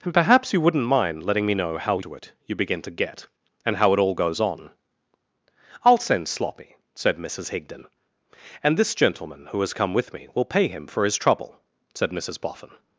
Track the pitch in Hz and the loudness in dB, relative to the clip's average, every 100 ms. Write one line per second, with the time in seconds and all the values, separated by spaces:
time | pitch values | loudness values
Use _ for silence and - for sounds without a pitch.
0 | 175 170 165 254 - 185 160 151 120 135 | 2 2 6 4 4 2 2 2 2 2
1 | 90 80 87 104 104 98 87 80 107 95 | 2 -2 -2 0 2 0 0 -2 -2 -2
2 | 90 71 - _ - 95 98 87 92 85 | -4 -14 -16 _ -8 -4 -2 -2 -6 -6
3 | 92 - - _ _ _ 117 98 104 98 | -6 -6 -20 _ _ _ -4 2 4 4
4 | 95 92 85 82 104 78 73 _ _ _ | 2 2 -2 0 -2 -2 -14 _ _ _
5 | _ _ _ _ _ _ _ - 240 240 | _ _ _ _ _ _ _ 2 4 4
6 | - 101 80 - 82 - - _ _ - | 4 -2 -2 -4 -6 -6 -20 _ _ -2
7 | 101 82 82 - 87 95 76 67 - _ | 0 0 -6 -10 -8 -8 -8 -18 -18 _
8 | _ _ _ _ - - 147 160 220 - | _ _ _ _ -20 -4 0 2 0 2
9 | 123 85 80 69 71 101 98 - 95 95 | 2 2 -12 -14 -6 -4 -4 -2 0 0
10 | - - 65 - 123 196 165 85 73 - | -2 -14 -6 -4 -2 0 -2 -4 -8 -2
11 | 104 - 143 110 - _ _ _ _ - | -2 2 0 0 -4 _ _ _ _ -6
12 | 87 87 87 - - - - - _ | -4 -4 -8 -8 -10 -10 -20 -20 _